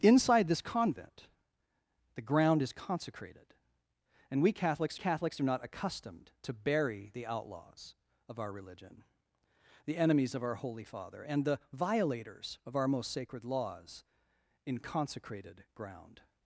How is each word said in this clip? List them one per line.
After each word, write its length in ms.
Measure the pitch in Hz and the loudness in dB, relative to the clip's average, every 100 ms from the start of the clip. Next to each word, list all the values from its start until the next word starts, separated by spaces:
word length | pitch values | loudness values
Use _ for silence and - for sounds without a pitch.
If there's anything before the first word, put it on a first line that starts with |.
Inside 460 | 202 254 - 233 170 | 10 8 8 4 6
this 140 | 165 | 0
convent 640 | - 240 233 - 85 - - _ _ _ _ _ _ _ _ | 0 0 0 0 -10 -20 -20 _ _ _ _ _ _ _ _
the 60 | - | -14
ground 400 | 110 151 156 156 | 2 6 6 6
is 120 | 131 | 2
consecrated, 800 | - - 175 - - 90 - - - _ _ _ _ _ _ _ | -4 -6 -6 -6 -12 -16 -16 -20 -20 _ _ _ _ _ _ _
and 100 | 135 | 4
we 100 | 175 | 4
Catholics 480 | - 170 147 156 | 4 0 0 -2
Catholics 460 | - 190 156 165 - | -2 -2 0 -2 0
are 40 | |
not 200 | 135 127 | 0 0
accustomed 680 | - - 190 - 107 82 - _ | -4 -6 -6 -6 -12 -16 -20 _
to 100 | - | -10
bury 580 | 113 107 151 139 104 101 | -4 0 2 2 -2 -10
the 120 | 123 113 | -10 -4
outlaws 680 | 113 104 87 - - - _ _ _ - | -4 -6 -12 -14 -20 -20 _ _ _ -14
of 120 | 117 | -8
our 120 | 104 | -8
religion, 520 | 101 95 90 92 - - _ _ _ _ _ _ - - | -8 -12 -16 -18 -20 -20 _ _ _ _ _ _ -12 -6
the 100 | 160 | 2
enemies 380 | 160 151 127 | 4 6 4
of 80 | 131 | -2
our 140 | 120 110 | -4 -4
holy 280 | 131 113 | -6 -8
father, 380 | 107 104 90 98 | -10 -10 -10 -12
and 220 | 139 147 | -2 0
the 160 | 143 143 _ | 2 0 _
violators 880 | 135 175 226 170 120 110 95 - - - | -4 0 2 2 -2 -6 -14 -14 -14 -6
of 80 | |
our 140 | 135 135 | 0 2
most 240 | 139 117 | 0 -2
sacred 320 | 139 123 123 | -8 -8 -10
laws 600 | 120 131 107 87 87 - _ _ _ _ _ _ - | -4 -2 -2 -8 -16 -20 _ _ _ _ _ _ -8
in 140 | 123 | -8
consecrated 840 | - 160 147 - - 101 92 87 - | -4 -2 -2 -6 -10 -12 -12 -18 -20
ground. 480 | - 101 87 80 - _ _ | -12 -12 -12 -18 -20 _ _